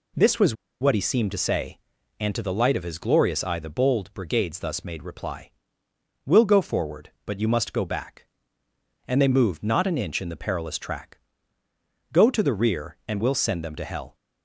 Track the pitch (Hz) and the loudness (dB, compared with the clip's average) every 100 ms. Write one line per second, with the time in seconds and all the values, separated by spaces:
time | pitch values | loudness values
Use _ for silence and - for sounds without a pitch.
0 | _ - 233 - 127 110 _ _ 135 110 | _ 2 2 4 2 2 _ _ 2 2
1 | - 123 104 95 - 90 67 - _ _ | 0 0 -2 -2 -2 -2 -4 -12 _ _
2 | _ _ 107 - 95 98 123 117 85 82 | _ _ -4 -2 -4 0 0 0 -4 -6
3 | 110 160 110 80 92 85 78 95 135 120 | 2 2 2 0 -4 -4 -4 0 0 0
4 | 92 - 85 117 90 73 80 - 87 82 | -4 -10 -2 -2 -2 -4 -6 -6 -8 -8
5 | 82 - 82 69 65 _ _ _ _ _ | -10 -8 -8 -8 -14 _ _ _ _ _
6 | _ _ - 190 202 202 - 104 76 76 | _ _ 4 4 6 4 4 -2 -2 -8
7 | - _ - 98 110 117 - 120 90 85 | -16 _ -8 -2 2 2 0 -4 -2 -4
8 | - - _ _ _ _ _ _ _ _ | -6 -20 _ _ _ _ _ _ _ _
9 | - 131 139 131 110 82 104 123 190 160 | -2 2 4 4 2 0 0 0 0 -2
10 | 90 - 90 82 - 90 80 - - 73 | -2 -4 -6 -4 -4 -2 -4 -8 -8 -8
11 | - - _ _ _ _ _ _ _ _ | -8 -20 _ _ _ _ _ _ _ _
12 | _ 160 226 247 160 101 117 80 76 - | _ 4 4 4 0 2 2 0 -6 -12
13 | - 104 117 135 - 87 80 73 80 85 | -6 -2 0 0 -2 -2 -4 -6 -6 -6
14 | 65 _ _ _ | -8 _ _ _